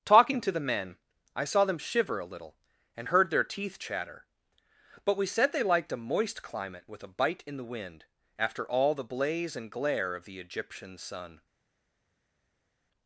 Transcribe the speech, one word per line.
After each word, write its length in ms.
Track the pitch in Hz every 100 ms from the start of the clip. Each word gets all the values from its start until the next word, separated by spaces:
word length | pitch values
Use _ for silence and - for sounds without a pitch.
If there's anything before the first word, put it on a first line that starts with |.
Talking 360 | - 214 220 262
to 100 | -
the 80 | 165
men, 380 | 139 110 95 87 _ _ _
I 100 | -
saw 200 | 147 202
them 120 | 196 170
shiver 420 | - 240 190 107
a 60 |
little 320 | 90 90 80 _ _ _ _ -
and 120 | 120
heard 220 | 180 175
their 140 | 151
teeth 340 | 120 - 202 -
chatter, 480 | - 98 87 78 _ _ _ _ _ _ _ -
but 120 | - 196
we 100 | 196
said 260 | - 277
they 100 | 302
liked 300 | 214 175 -
a 40 | 127
moist 460 | 113 170 226 -
climate 420 | - 113 98 90 -
with 160 | 104
a 40 | 98
bite 360 | 92 139 175 -
in 100 | 143
the 80 |
wind, 420 | 117 120 92 78 - _ _ -
after 300 | 113 - 113
all 260 | 127 139
the 100 | 147
blaze 520 | 117 127 143 165 170 135
and 140 | 110
glare 460 | 120 143 127 92 90
of 80 |
the 160 | 92 95
Egyptian 580 | 90 110 - - 98 92
sun. 420 | - 92 87 82 _ _ _ _ _ _ _ _ _ _ _ _ _ _ _ _